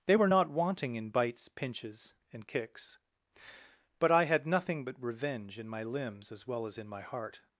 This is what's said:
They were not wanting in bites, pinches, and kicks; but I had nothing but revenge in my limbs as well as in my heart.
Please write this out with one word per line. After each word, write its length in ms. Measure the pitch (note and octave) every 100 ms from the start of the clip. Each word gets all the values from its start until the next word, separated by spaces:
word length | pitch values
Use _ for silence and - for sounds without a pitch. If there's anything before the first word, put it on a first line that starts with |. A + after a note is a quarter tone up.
| -
They 80 |
were 160 | G#3+ G3
not 220 | F#3+ E3+
wanting 460 | C#3+ F3 F#3 C3
in 140 | A#2 A2
bites, 400 | B2 A#2+ A#2+ -
pinches, 640 | - C3+ A#2 A2+ G#2+ - _ _
and 140 | A#2 A2+
kicks; 520 | C3+ A2 - - - _ _ _ - - - - _ _ _
but 140 | D#3+
I 140 | E3 D#3+
had 200 | D#3 C#3+
nothing 380 | F3+ F3+ D#3
but 180 | B2+ B2+
revenge 560 | A#2+ A2+ C#3+ B2 G2 G#2
in 120 | A2
my 140 | A2
limbs 480 | A2+ C3+ B2+ G2+ G#2
as 140 | G#2+ B2+
well 200 | A#2+ A2
as 120 | G#2
in 80 | G#2
my 140 | G2+
heart. 400 | F#2+ B2+ A2 - _